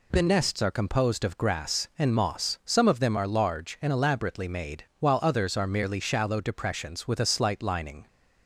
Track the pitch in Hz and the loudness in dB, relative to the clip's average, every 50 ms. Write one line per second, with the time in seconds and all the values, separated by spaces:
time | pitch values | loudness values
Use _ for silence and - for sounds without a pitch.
0 | _ _ - 185 175 175 196 190 135 - - - 110 95 - - 101 92 - 131 | _ _ 2 2 4 4 4 4 2 0 0 0 0 0 2 0 -2 0 2 2
1 | 131 123 110 - - 98 87 - 117 110 90 78 76 - - - - - _ - | 2 2 2 0 -2 -4 -2 0 0 0 0 0 -4 -4 -4 -4 -4 -6 _ -2
2 | 156 131 113 117 101 82 - - - - - - _ - - 233 233 214 160 117 | 0 2 4 2 2 0 0 -4 -4 -4 -4 -6 _ 0 2 4 6 4 4 4
3 | 131 120 107 104 98 98 107 110 110 90 82 78 85 - - _ - 147 139 123 | 2 0 2 0 0 0 2 2 2 2 0 -4 -10 -12 -12 _ -2 -2 0 2
4 | 135 147 143 117 110 92 - - 95 87 90 90 85 73 78 - - _ _ _ | 2 0 0 0 -2 -4 -4 -4 -6 -4 -4 -6 -6 -6 -10 -12 -14 _ _ _
5 | 156 147 135 123 - 160 135 117 98 92 - 107 98 95 98 104 101 95 101 98 | 2 2 2 4 2 0 2 2 0 0 0 -2 0 0 0 0 0 -2 -4 -4
6 | - - - 113 110 101 107 107 98 - 110 - - 104 - - - - 85 - | -4 -2 -2 -2 0 0 -2 -2 -2 -4 -6 -4 -4 -4 -4 -4 -8 -8 -10 -8
7 | - - 113 - 117 - - - 120 104 101 - 113 104 90 85 80 73 71 76 | -4 -4 -2 0 0 0 2 2 0 0 0 -2 -2 -2 -2 -2 -4 -6 -10 -14
8 | - _ _ _ _ _ _ _ _ | -18 _ _ _ _ _ _ _ _